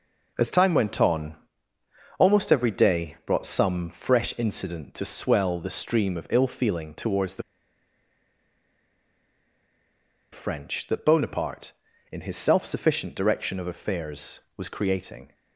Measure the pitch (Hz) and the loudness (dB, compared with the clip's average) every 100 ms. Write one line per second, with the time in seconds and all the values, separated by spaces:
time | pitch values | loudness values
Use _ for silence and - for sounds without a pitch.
0 | _ _ _ - 117 - 190 156 107 - | _ _ _ 0 2 4 4 4 0 2
1 | 104 80 76 - _ _ _ _ _ _ | 2 2 -4 -12 _ _ _ _ _ _
2 | - - 185 202 - 135 120 - 107 87 | -20 2 4 4 4 2 2 4 4 4
3 | 82 - - 92 - - 101 90 85 - | -2 -10 -2 -2 2 2 2 0 -6 -8
4 | - - 82 - 113 - 90 82 71 - | 0 2 2 -2 0 0 -2 -6 -8 -4
5 | 98 - - 110 92 87 87 - - 117 | -2 0 2 2 2 -2 -2 -4 0 0
6 | 101 85 - 120 131 - 117 85 78 78 | 0 -4 0 0 0 0 -2 -2 -6 -6
7 | 117 98 95 - - _ _ _ _ _ | -2 0 -2 -4 -12 _ _ _ _ _
8 | _ _ _ _ _ _ _ _ _ _ | _ _ _ _ _ _ _ _ _ _
9 | _ _ _ _ _ _ _ _ _ _ | _ _ _ _ _ _ _ _ _ _
10 | _ _ _ - - 76 71 - - - | _ _ _ -8 -6 -6 -8 -10 -6 -2
11 | - 156 117 - 78 - - _ _ _ | 2 2 2 -4 -4 -8 -16 _ _ _
12 | _ 85 90 - - 175 - - 160 - | _ -10 -2 0 2 2 2 2 2 0
13 | 90 - 101 - - 95 90 - - 92 | -4 -2 0 0 -4 -4 -6 -6 -4 -4
14 | 78 73 - - _ - 92 - 98 95 | -4 -4 -6 -8 _ -8 -6 -2 0 0
15 | - 58 65 _ _ | -4 -12 -18 _ _